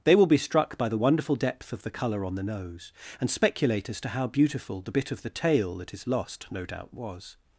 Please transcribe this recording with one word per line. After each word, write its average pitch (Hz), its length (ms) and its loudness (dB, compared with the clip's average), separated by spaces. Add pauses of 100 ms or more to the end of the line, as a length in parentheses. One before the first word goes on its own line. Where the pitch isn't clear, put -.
They 165 120 8
will 202 100 8
be 151 120 6
struck - 400 0
by 117 120 0
the 113 80 0
wonderful 143 380 2
depth - 380 -4
of 107 100 -12
the 110 80 -8
colour 107 340 -4
on 92 100 -4
the 95 80 -6
nose, 92 480 -8 (280)
and 127 100 -2
speculate 117 600 0
as 107 120 -8
to - 80 -8
how 127 180 -4
beautiful 135 540 0
the 101 100 -10
bit 131 220 -2
of - 100 -8
the 113 80 -8
tail 107 480 0
that 90 160 -10
is - 140 -10
lost 120 420 -4
no 92 160 -8
doubt 87 280 -12
was. 98 420 -12 (220)